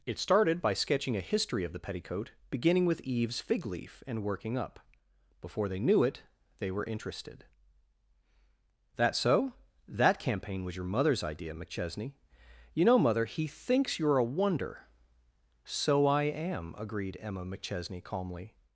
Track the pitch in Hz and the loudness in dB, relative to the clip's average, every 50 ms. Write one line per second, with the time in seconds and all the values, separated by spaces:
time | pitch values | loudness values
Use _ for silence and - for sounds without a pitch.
0 | _ - 110 - - - 185 214 214 165 165 175 - 107 101 - - - 147 135 | _ -6 -6 -4 2 4 6 6 6 4 2 2 2 0 0 0 0 0 0 0
1 | - 139 117 98 87 - - 214 - - - 107 87 80 82 87 - - 92 90 | 0 0 -2 -2 0 0 0 0 0 0 -2 -2 -2 -2 -4 -8 -6 -6 -6 -6
2 | - - 90 98 113 - - _ - - - 120 120 165 180 185 180 175 165 - | -6 -4 -4 -4 -4 -6 -12 _ -8 -6 -6 0 2 4 4 4 4 2 0 -2
3 | - 131 123 120 117 113 117 - - - 240 208 143 107 92 85 - - - - | -2 -2 0 0 0 0 -2 -8 -2 0 -2 0 0 -4 -6 -6 -8 -12 -18 -14
4 | - - 117 113 101 101 101 - - 110 120 131 98 - - - _ _ _ _ | -8 -6 -6 -4 -2 -2 -4 -4 -4 -4 -2 -2 -4 -6 -8 -18 _ _ _ _
5 | _ _ _ _ _ _ _ _ - 87 - 107 104 92 92 92 107 156 214 190 | _ _ _ _ _ _ _ _ -14 -8 -4 -2 -2 -2 -2 0 2 4 4 6
6 | 123 135 - - - _ _ _ _ _ _ _ 101 95 92 101 - - 110 107 | 4 2 0 -6 -20 _ _ _ _ _ _ _ -4 -4 -2 -2 -2 -4 -4 -6
7 | - 95 - - - - - - - _ _ _ _ _ _ _ _ _ _ _ | -6 -8 -8 -8 -12 -14 -16 -16 -20 _ _ _ _ _ _ _ _ _ _ _
8 | _ _ _ _ _ _ _ _ _ _ _ _ _ _ _ _ _ _ _ - | _ _ _ _ _ _ _ _ _ _ _ _ _ _ _ _ _ _ _ 2
9 | 117 113 - - - 117 135 190 269 262 - - - _ _ _ _ - 120 101 | 2 2 2 2 4 4 4 4 4 0 -8 -14 -20 _ _ _ _ -10 0 4
10 | 120 165 208 - - 135 107 92 - - 95 95 92 90 87 90 90 90 98 117 | 4 4 4 2 -2 -2 -2 -2 -4 -6 -6 -4 -4 -4 -6 -6 -4 -2 0 2
11 | 143 156 127 - - 80 78 78 82 80 78 80 87 - - - 90 85 - 98 | 2 2 2 0 -2 -6 -6 -6 -8 -8 -8 -8 -10 -8 -6 -6 -6 -4 -4 -6
12 | 110 139 - _ _ _ - - - - - - - - - 151 175 226 254 233 | -8 -8 -10 _ _ _ -20 -20 -20 -20 -20 -20 -20 -6 0 4 6 6 6 6
13 | 160 120 107 113 113 - - - 156 151 - - - - 254 269 269 - - - | 6 4 4 2 0 -2 -2 -4 -4 -4 -6 -12 -2 2 2 2 2 0 -2 0
14 | 160 151 143 131 120 117 135 170 196 202 180 127 92 58 - - - _ _ _ | 2 2 4 4 2 2 0 0 2 2 2 0 -2 -4 -8 -12 -18 _ _ _
15 | _ _ _ _ _ _ _ _ _ _ _ _ _ - - - - - 143 143 | _ _ _ _ _ _ _ _ _ _ _ _ _ -8 -6 -2 2 4 4 6
16 | 143 143 139 147 147 147 - 151 160 180 180 95 85 82 - - 110 101 110 104 | 6 4 4 4 2 0 -2 -2 -4 -4 -4 -4 -4 -6 -8 -8 -8 -4 -4 -4
17 | 98 95 95 - - 107 98 92 90 92 98 95 - - 104 90 85 - 92 90 | -4 -4 -6 -6 -6 -6 -6 -4 -6 -6 -8 -8 -6 -6 -4 -4 -4 -6 -8 -10
18 | - - - 95 92 90 90 85 95 110 _ _ _ _ _ | -8 -6 -6 -6 -4 -6 -8 -8 -10 -12 _ _ _ _ _